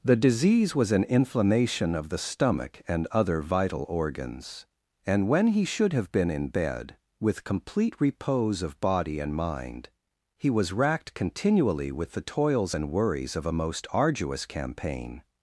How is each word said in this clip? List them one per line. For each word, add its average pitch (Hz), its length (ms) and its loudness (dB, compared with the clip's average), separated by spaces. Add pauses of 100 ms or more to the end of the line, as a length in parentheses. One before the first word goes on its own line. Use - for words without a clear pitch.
The 123 120 6
disease 147 600 4
was 117 160 2
an 98 120 6
inflammation 113 880 2
of 78 160 -4
the 87 80 -4
stomach 80 720 -2
and 85 240 0
other 90 300 2
vital 87 460 -2
organs; 67 800 -6 (400)
and 98 220 2
when 170 200 4
he 208 160 4
should 196 300 0
have 117 180 -2
been 87 200 2
in 71 160 -2
bed, 65 480 -4 (240)
with 107 240 0
complete 208 580 -2
repose 120 640 0
of 76 160 -8
body 87 400 0
and 73 160 -4
mind, 65 540 -4 (500)
he 147 100 0
was 104 240 0
racked 143 400 -2
continually 95 760 0
with 73 220 -6
the 98 80 -4
toils 135 520 0
and 76 200 -2
worries 80 440 -2
of 76 100 -4
a 82 60 0
most 80 400 -2
arduous 107 540 -2
campaign. 65 760 -6 (220)